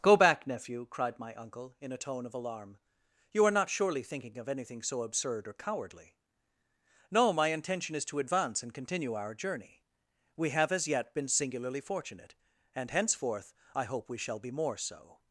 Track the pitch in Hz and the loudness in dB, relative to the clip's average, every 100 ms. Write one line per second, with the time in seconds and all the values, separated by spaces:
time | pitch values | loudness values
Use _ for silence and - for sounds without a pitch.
0 | 190 208 180 151 135 123 - 120 120 - | 10 10 10 6 -2 -6 -6 -8 -8 -2
1 | 123 120 113 113 117 123 127 _ 135 127 | -2 -2 -12 -12 -14 -12 -14 _ -10 -8
2 | 143 127 123 123 120 110 101 98 _ _ | -6 -6 -6 -6 -6 -8 -12 -18 _ _
3 | _ _ _ 208 208 202 185 - 196 143 | _ _ _ 6 6 6 2 2 2 0
4 | 120 143 123 117 117 135 117 120 - 127 | -4 -8 -8 -10 -6 -6 -6 -8 -4 -4
5 | 113 - 139 113 104 - - 208 95 85 | -2 -2 -2 -4 -6 -8 -6 -4 -6 -12
6 | 82 _ _ _ _ _ _ _ _ _ | -20 _ _ _ _ _ _ _ _ _
7 | _ 208 240 160 156 160 151 185 - 156 | _ 4 4 4 2 2 -2 -4 -2 -4
8 | - 143 135 180 147 107 120 139 131 180 | -2 -4 0 0 0 -4 -8 -10 -6 -4
9 | 135 107 104 110 190 151 - _ _ _ | -2 -4 -6 -6 -6 -6 -10 _ _ _
10 | _ _ _ - 160 151 156 185 156 135 | _ _ _ -2 0 4 4 2 2 0
11 | - 151 139 - 139 123 127 139 - 190 | 0 -4 0 0 0 -4 -4 -6 -4 -6
12 | - 92 - - _ _ _ 131 123 160 | -6 -14 -18 -20 _ _ _ -8 -2 0
13 | 220 - 131 104 - _ - 139 117 127 | 2 0 0 -2 -8 _ -6 -4 -2 -4
14 | - 120 - 107 123 139 156 104 - 82 | -4 -8 -6 -6 -6 -2 -2 -2 -8 -10
15 | 85 - _ | -20 -20 _